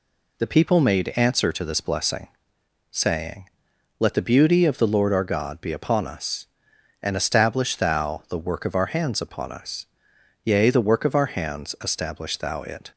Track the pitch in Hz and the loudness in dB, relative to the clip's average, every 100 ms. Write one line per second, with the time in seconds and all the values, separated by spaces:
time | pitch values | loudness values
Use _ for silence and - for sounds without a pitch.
0 | _ _ _ _ 113 160 165 180 131 95 | _ _ _ _ 2 2 4 4 4 2
1 | 87 - 123 - 90 - 80 78 - 78 | 0 2 2 2 -2 -2 -4 -4 -4 -2
2 | - - - _ _ _ _ _ _ - | -2 -6 -12 _ _ _ _ _ _ -2
3 | 104 80 80 95 87 _ _ _ _ _ | -2 -2 -6 -12 -20 _ _ _ _ _
4 | 110 - 95 123 156 175 170 - 110 104 | 0 2 2 4 6 4 2 2 2 2
5 | 101 95 95 82 73 78 85 76 - 110 | 2 0 0 -4 -4 -6 -6 -6 -2 -2
6 | 73 69 - - - _ _ _ _ _ | -2 -8 -8 -8 -12 _ _ _ _ _
7 | 101 95 - 117 113 127 123 - 87 78 | -4 -2 2 4 4 0 -4 0 0 0
8 | 76 78 _ 87 90 85 - 92 92 160 | -2 -6 _ -6 -4 -6 -4 -2 -2 -2
9 | 156 104 - - 65 62 - - - _ | -4 -4 -6 -8 -10 -10 -12 -14 -16 _
10 | _ _ _ _ 113 101 113 123 104 110 | _ _ _ _ 0 4 6 4 2 2
11 | 147 143 139 - 80 73 71 - - - | 2 0 -2 -4 -4 -6 -10 -10 -8 -4
12 | 80 80 80 - 73 76 73 78 - | -6 -6 -8 -6 -6 -6 -8 -14 -16